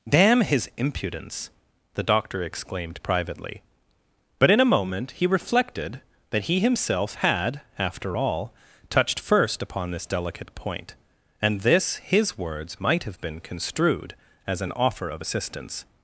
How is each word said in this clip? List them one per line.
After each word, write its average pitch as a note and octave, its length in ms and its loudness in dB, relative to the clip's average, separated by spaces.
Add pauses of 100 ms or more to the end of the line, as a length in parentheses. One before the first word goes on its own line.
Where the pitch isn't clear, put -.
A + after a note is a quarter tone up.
"Damn G3+ 340 6
his D3 360 2
impudence!" F2+ 720 -6 (440)
the G2+ 100 -2
Doctor G#2 400 0
exclaimed E2+ 600 -8
privately. E2+ 580 -2 (760)
But C#3 100 8
in G#3 100 6
a C4 60 6
moment C#3 460 2
he - 160 0
reflected F3 760 -2 (300)
that G#2 120 0
he F3+ 160 0
himself A2+ 560 0
had, B2+ 460 0 (160)
after F#2 400 -2
all, G#2+ 380 -2 (360)
touched - 300 2
first - 420 2
upon F2+ 300 -4
this E2+ 160 -6
delicate - 480 -4
point, - 400 -8 (460)
and G#2+ 200 2
this C#3+ 360 4
his - 420 0
words E2 400 -6
might C#3 240 2
have - 180 -8
been D#2+ 200 -6
construed - 760 -2 (320)
as F#2 140 -2
an F#2 120 -2
offer B2 360 0
of D#2+ 160 -8
assistance. - 640 -8 (180)